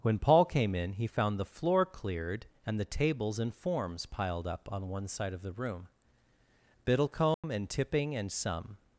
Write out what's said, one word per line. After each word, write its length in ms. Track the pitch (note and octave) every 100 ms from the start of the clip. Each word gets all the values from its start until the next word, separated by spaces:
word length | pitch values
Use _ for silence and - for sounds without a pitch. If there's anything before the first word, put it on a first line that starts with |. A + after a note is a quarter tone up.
When 160 | A#2 A2
Paul 280 | - D#3+
came 280 | E3+ C#3+ G#2+
in 200 | F#2 F2
he 120 | F#2+
found 340 | A#2 - G#2 G2+
the 60 |
floor 400 | G2 - E3 F#3
cleared 640 | F3+ - G2+ E2+ E2 G#2+ - _
and 140 | - A2
the 60 |
tables 520 | G2+ - D3+ D3 G#2+ G#2+
and 160 | A#2
forms 540 | - F3+ E3 F#2 F2 -
piled 420 | - F#2 E2+ E2+
up 200 | E2+ -
on 160 | G2 F#2+
one 200 | G2 G2
side 260 | - G2
of 80 | F2+
the 100 | F#2+
room. 360 | F#2 B2+ F2+ F2+ _ _ _ _ _ _ _ _ _ -
Biddlecomb 680 | B2 D3 - D#3+ D#3 D#3+
and 140 | G#2+ G2
Tipping 480 | - C3 D3+ D3 C3+
and 160 | G2
some 480 | - G#2 E2+ - G#2 _